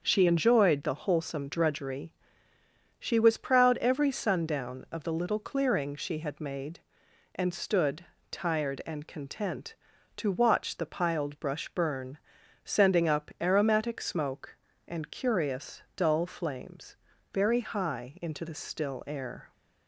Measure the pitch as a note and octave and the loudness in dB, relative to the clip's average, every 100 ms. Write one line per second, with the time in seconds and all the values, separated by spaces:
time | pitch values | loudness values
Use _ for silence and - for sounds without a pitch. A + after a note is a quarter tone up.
0 | - - F3 E3+ A3+ A#3+ G3 D3 D3+ C3 | 0 4 6 6 6 6 6 4 0 -2
1 | - E3+ - D3 C#3 E3 D#3+ C#3+ C3+ C3+ | 0 0 0 -6 -4 0 0 0 -6 -6
2 | D#3+ _ _ _ _ _ _ _ _ _ | -8 _ _ _ _ _ _ _ _ _
3 | - A3+ A3+ A3+ - C4 B3 B3 B3 C4 | 0 6 6 4 2 6 6 4 2 2
4 | C#4+ - A#3 F3+ D#3+ D3 B2 B2+ - D#3+ | 0 0 0 0 0 -2 -4 -8 -8 -6
5 | E3 E3 F3 G#3+ - C4+ C4+ F3+ C#3+ C#3+ | -2 -2 -2 -4 -2 0 2 0 -2 -6
6 | - D#3 D3+ D3 D3 C#3 C#3 F3 _ _ | -6 -4 -4 -6 -6 -4 -6 -10 _ _
7 | _ _ _ - F3+ - - G3 D3 D3+ | _ _ _ -2 -2 -2 -2 2 2 -2
8 | - _ _ - F3 D#3+ C#3+ C#3 - D3+ | -16 _ _ -6 -2 0 -2 -4 -6 -8
9 | D3 E3 C#3 - G3+ C3 - - _ _ | -8 -10 -10 -6 -4 -4 -10 -20 _ _
10 | _ - G#3 F#3 A#3+ F#3 - - D#3 - | _ -4 -2 2 4 2 0 -6 -6 -2
11 | E3+ E3 D3 C#3+ C#3+ C#3+ - - D#3+ C3+ | 0 0 -2 -4 -4 -4 -4 -2 -2 -2
12 | B2+ C#3+ _ _ _ _ - - G3 F3 | -8 -12 _ _ _ _ -4 4 6 6
13 | E3 D3+ - - F3+ G3 A3 G#3+ A#3 A3+ | 4 0 -2 -4 2 4 4 2 0 -6
14 | - F3 C#3+ C3+ - - _ _ - E3+ | -4 -2 -2 -4 -12 -20 _ _ -8 -8
15 | D#3 - B3+ G#3+ D3 B2+ - - _ - | -8 -4 0 0 0 -4 -8 -18 _ 0
16 | E3+ D#3 F3 - E3 C3 - - - - | 2 2 0 -4 -6 -6 -12 -16 -20 -20
17 | _ _ _ F#3+ G#3 A#3+ - G#3+ F3 B2 | _ _ _ -2 0 0 -2 -4 -2 -4
18 | B2 D3+ E3 D3 D#3+ D3+ - - C#3+ C3+ | -8 -6 -6 -4 -6 -8 -10 -4 -4 -4
19 | - D3 B2+ A#2 - _ _ _ | -6 -6 -6 -8 -16 _ _ _